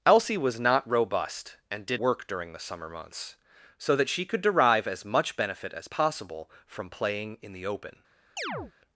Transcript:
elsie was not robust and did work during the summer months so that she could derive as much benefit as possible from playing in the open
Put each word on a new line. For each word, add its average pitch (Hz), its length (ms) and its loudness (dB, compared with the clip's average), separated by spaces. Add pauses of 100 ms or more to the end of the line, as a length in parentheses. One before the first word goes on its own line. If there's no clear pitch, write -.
elsie 214 340 6
was 127 220 0
not 123 300 2
robust 104 680 0 (120)
and 104 160 -10
did 120 160 -2
work 120 260 0
during 87 260 -6
the 82 60 -14
summer 82 300 -10
months 80 480 -12 (420)
so - 160 2
that 135 140 2
she 175 160 -2
could 185 180 -2
derive 127 460 4
as 95 160 -6
much 120 320 0
benefit 95 360 -4
as - 140 -12
possible 98 680 -4 (160)
from 92 240 -12
playing 104 520 -4
in 104 100 -14
the 92 140 -10
open - 320 -8 (1000)